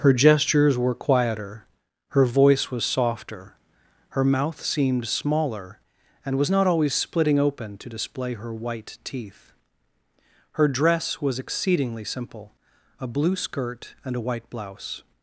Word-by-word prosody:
Her 140 -2 +7
gestures 145 0 +6
were 125 0 +1
quieter, 115 -6 -1 0.5
her 135 -1 +6
voice 135 +3 +4
was 120 -3 -3
softer, 120 -2 -2 0.6
her 135 - 0
mouth 135 +3 +1
seemed 130 -5 0
smaller 135 -9 -2 0.5
and 135 0 -1
was 145 - +2
not 195 0 +3
always 160 -6 +2
splitting 155 -4 +2
open 135 -8 -1
to 125 - -12
display 125 +3 -5
her 115 +1 -9
white 115 0 -7
teeth; 115 -7 -10 1.0
her 155 -1 +4
dress 160 +5 +1
was 135 -4 -1
exceedingly 130 - -1
simple: 110 -2 -8 0.5
a 130 - -5
blue 150 +9 +1
skirt 125 -9 -6
and 130 -1 -4
a 120 - -3
white 115 -1 -5
blouse. 100 -4 -9
130 Hz, 140 wpm, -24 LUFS, 115-145 Hz, 1.0 s, Her